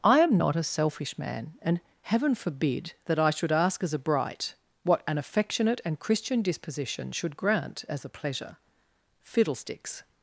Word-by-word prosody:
I 255 +8 +9
am 285 - +6
not 165 - +3
a 165 - +1
selfish 155 -2 -1
man, 115 +8 -6
and 170 +1 +1 0.2
Heaven 260 +6 +3
forbid 160 - -2
that 165 -2 +2
I 155 0 +6
should 155 +1 -1
ask 175 +5 +3
as 170 -4 -1
a 150 - 0
bright 145 0 -1 0.3
what - - +4
an 155 - 0
affectionate 215 - +1
and 155 -3 -3
Christian 220 - +1
disposition 145 - -3
should 155 - -3
grant 210 +7 0
as 145 -3 -5
a - - -8
pleasure." 145 -5 -6 0.6
"Fiddlesticks!" - - -1
165 Hz, 165 wpm, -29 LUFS, 150-210 Hz, 0.6 s, I